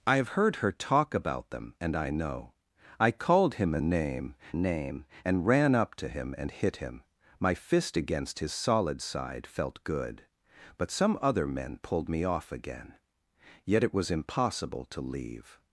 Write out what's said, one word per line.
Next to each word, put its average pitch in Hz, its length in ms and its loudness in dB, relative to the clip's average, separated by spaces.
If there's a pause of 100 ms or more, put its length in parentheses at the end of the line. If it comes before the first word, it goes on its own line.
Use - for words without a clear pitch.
I 127 80 4
have 131 140 2
heard 208 280 2
her 101 140 2
talk 143 420 2
about 65 380 -2
them 58 280 -8
and 82 160 0
I 78 140 0
know. 71 440 -2 (460)
I 113 120 6
called 180 440 4
him 85 200 2
a 71 60 2
name 71 540 0 (200)
name 78 500 -2 (200)
and 92 200 2
ran 135 300 6
up 113 200 0
to - 140 -8
him 67 280 -6
and 71 140 -6
hit - 240 -2
him; 62 280 -10 (360)
my 92 160 2
fist - 420 0
against 73 400 -2
his 76 160 -4
solid 92 480 0
side 64 460 -8
felt - 360 -6
good, 64 420 -6 (520)
but 90 140 -2
some 208 320 2
other 101 240 2
men 67 340 -6
pulled 82 260 -2
me 82 160 0
off 90 280 -2
again. 62 420 -12 (720)
Yet 107 180 4
it 113 120 0
was 92 160 2
impossible 80 760 -2
to - 160 -10
leave. 64 580 -8 (140)